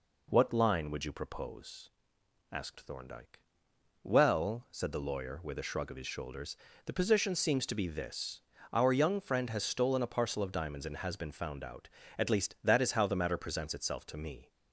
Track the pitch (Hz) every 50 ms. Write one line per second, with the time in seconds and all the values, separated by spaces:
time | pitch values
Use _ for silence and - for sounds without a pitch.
0 | _ _ _ _ _ - 104 113 127 - - 113 113 110 95 85 76 73 73 73
1 | 71 76 69 - 76 - - - 67 60 57 55 - - - - - - _ _
2 | _ _ _ _ _ _ _ _ _ _ - 73 - - _ - - - 73 65
3 | 64 64 60 58 - _ - _ _ _ _ _ _ _ _ _ _ _ _ _
4 | _ - 101 131 151 131 95 80 82 98 113 120 - _ - - 92 80 71 78
5 | 71 71 69 67 64 64 69 82 87 76 71 71 71 - - 76 73 - 65 65
6 | 67 - - - 65 64 64 69 73 - - _ - - - - _ - 135 -
7 | 180 208 220 202 - 202 185 - - 165 143 131 - - 107 104 95 85 78 76
8 | 65 58 - - - - - - _ _ _ - - - - 113 123 131 131 131
9 | 147 180 202 202 - - 131 127 127 117 110 107 - - - - 123 135 135 131
10 | 123 113 - 123 120 - - 107 101 95 92 87 80 76 71 71 71 76 73 -
11 | - 92 - - 82 76 - - 90 78 73 69 67 62 60 60 - - - -
12 | - - - - 110 110 113 101 - - - _ - 107 110 127 131 117 - 117
13 | 104 98 101 92 87 85 87 82 - 85 80 82 78 78 - 73 - - 67 65
14 | - - - 78 78 78 65 58 - _ _ _ _ _